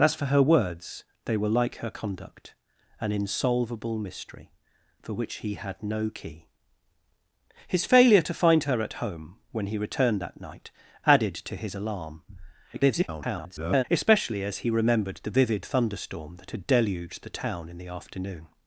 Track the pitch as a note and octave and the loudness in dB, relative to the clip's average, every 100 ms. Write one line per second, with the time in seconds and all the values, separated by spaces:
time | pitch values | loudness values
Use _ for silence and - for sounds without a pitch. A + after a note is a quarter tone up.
0 | D3 - C3+ C#3+ C3+ D#3+ F#2+ E2+ - - | 2 0 2 4 6 4 2 -6 -12 -16
1 | _ _ - A2 G#2 A2+ A#2+ - A2+ - | _ _ -2 0 2 2 0 -4 -10 -6
2 | G#2+ F#2 - - - _ _ _ _ _ | -6 -6 -10 -16 -20 _ _ _ _ _
3 | G#2+ G#2 G2+ - C3 B2 A2+ A2+ A#2 A2 | -2 0 -2 0 0 2 0 -4 -4 -4
4 | G2+ - - - D#2 _ _ _ _ _ | -6 -10 -14 -16 -20 _ _ _ _ _
5 | - G#2 A#2 - G#2 G2 G2 F#2 G#2 A2 | -8 -4 -4 -4 -4 -4 -6 -6 -4 -2
6 | A2 - E2 D#2 _ _ _ _ _ _ | -2 -4 -12 -12 _ _ _ _ _ _
7 | _ _ _ _ _ - - F3 - B3+ | _ _ _ _ _ -20 -2 -2 6 8
8 | B3+ G3+ - - E3+ D#3+ C#3+ A#2+ A2 - | 10 8 4 2 6 6 4 -2 -2 -4
9 | A2+ E2 D#2+ F#2+ _ A2+ G2+ G#2+ G#2 - | -6 -6 -10 -16 _ -4 -2 -2 -4 2
10 | B2+ G#2 F2 - D#2+ - - _ - - | 2 2 -4 -8 -12 -12 -18 _ -20 -2
11 | - C#3+ G#2+ F2+ - F#2+ G#2 G2 G#2+ G2 | 4 6 4 -2 -10 -6 -6 -4 -4 -4
12 | D#2 D#2 - - - - _ - C#3 C#3+ | -8 -12 -16 -16 -16 -18 _ 0 2 2
13 | - D#2 A#2+ F#2+ D2+ - E2 C3 B2+ F3 | -2 -2 -4 -4 -6 -6 0 0 2 0
14 | - G#3+ - G#2 G2 - A#2 A2+ A2+ A#2 | 4 2 2 -2 -2 -2 0 2 4 2
15 | G2 F2+ - A2+ A#2+ G#2 - C3 A2+ G2 | 0 -4 0 2 2 0 0 0 0 -4
16 | - F2 D#2 F2 - A2+ - B2 A2 F2 | -8 -8 -10 -12 -10 -10 2 4 4 -2
17 | F2 - - - A#2+ F2+ E2 F2 F2+ F2 | -6 -12 -12 -6 -4 -4 -8 -10 -8 -10
18 | - F#2+ F#2+ E2+ E2 _ | -8 -6 -6 -8 -14 _